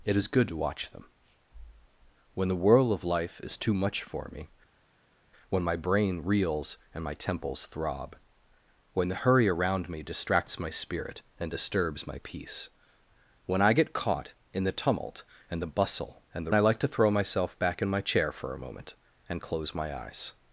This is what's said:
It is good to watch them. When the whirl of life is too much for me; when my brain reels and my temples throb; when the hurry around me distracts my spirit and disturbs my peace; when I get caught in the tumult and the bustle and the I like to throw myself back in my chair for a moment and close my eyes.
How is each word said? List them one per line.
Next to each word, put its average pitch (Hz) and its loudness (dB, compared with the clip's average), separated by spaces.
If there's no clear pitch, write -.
It 101 2
is 101 2
good 123 2
to 82 -8
watch 76 -6
them. - -18
When 92 0
the 92 2
whirl 113 6
of 95 -2
life 85 -2
is - -6
too - 0
much 98 0
for - -8
me; - -12
when 92 2
my 85 2
brain 92 2
reels 85 0
and 82 -4
my 76 -4
temples 76 -4
throb; 69 -6
when 90 2
the 92 -4
hurry 127 6
around 90 0
me 80 -8
distracts - 0
my 82 -4
spirit - -4
and 85 -4
disturbs 82 -2
my 67 -10
peace; - -6
when 92 0
I 104 8
get 147 2
caught 73 -2
in 95 -2
the 95 2
tumult - -2
and 85 -4
the 82 -6
bustle - 0
and 85 -6
the 85 0
I 107 4
like 107 4
to - -2
throw 107 4
myself 101 0
back 90 -2
in 98 0
my 98 0
chair 80 2
for 67 -8
a 67 -10
moment 58 -12
and 85 -4
close 78 -4
my 76 -4
eyes. 58 -6